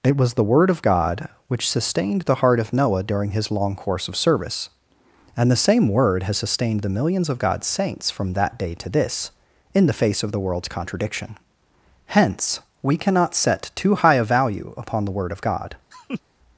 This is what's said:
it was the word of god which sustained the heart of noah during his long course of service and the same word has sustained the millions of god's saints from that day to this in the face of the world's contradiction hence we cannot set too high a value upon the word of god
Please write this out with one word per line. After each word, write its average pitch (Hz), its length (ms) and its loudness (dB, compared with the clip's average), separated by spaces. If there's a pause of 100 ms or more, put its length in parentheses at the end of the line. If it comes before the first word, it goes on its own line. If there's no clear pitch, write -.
it 139 140 2
was 123 160 2
the 113 100 2
word 147 280 4
of 165 100 -2
god 87 460 2 (200)
which - 220 -4
sustained 175 540 -2
the - 180 0
heart 123 180 4
of 107 140 -4
noah 117 300 2
during 101 280 -2
his 107 200 -2
long 98 240 -2
course 92 320 -4
of 90 80 -10
service - 540 -2 (680)
and 120 140 4
the - 180 2
same 214 200 4
word 98 340 2
has 101 140 -2
sustained 110 440 -2
the 98 80 -4
millions 156 400 -2
of 123 80 -2
god's 92 300 -2
saints - 420 -4
from 95 240 -4
that 98 240 0
day 85 160 -4
to - 160 -10
this 117 400 -2 (460)
in 196 100 6
the 131 160 0
face 104 220 2
of 107 80 -4
the 107 80 -2
world's 90 300 -2
contradiction 98 680 -6 (720)
hence - 540 2 (200)
we 139 160 2
cannot 180 380 0
set - 400 0
too 202 180 2
high 160 220 6
a 120 80 2
value 120 520 0
upon 107 300 -4
the 98 80 -4
word 92 180 -4
of 85 100 -10
god - 340 -4 (840)